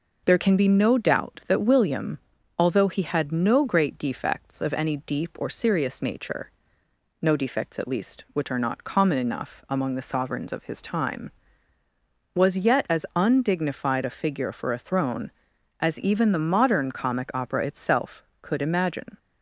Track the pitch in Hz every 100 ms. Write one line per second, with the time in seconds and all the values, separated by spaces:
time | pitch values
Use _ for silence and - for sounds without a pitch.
0 | _ _ - 180 - 190 196 196 214 254
1 | 185 123 - - - 202 214 269 190 113
2 | 107 156 _ _ _ - 175 190 196 196
3 | 170 170 147 160 185 262 269 170 147 -
4 | 143 - - - _ - 151 147 160 147
5 | - 147 165 - 135 - 233 190 135 -
6 | 131 - - - - _ _ _ _ _
7 | _ _ 160 147 131 - - - - 127
8 | - - - 147 135 127 117 - - -
9 | 196 135 123 110 - - _ 135 135 131
10 | - 131 131 127 - - - - - 170
11 | 139 - - _ _ _ _ _ _ _
12 | _ _ _ 175 190 185 208 269 - 165
13 | - 175 202 262 233 180 151 135 139 131
14 | 131 - 156 139 113 - 131 123 - 185
15 | 139 117 107 _ _ _ _ _ 165 156
16 | 190 208 220 175 160 190 254 180 135 -
17 | 127 123 127 127 127 127 113 - - 131
18 | - - _ _ - 147 143 175 185 -
19 | - - _ _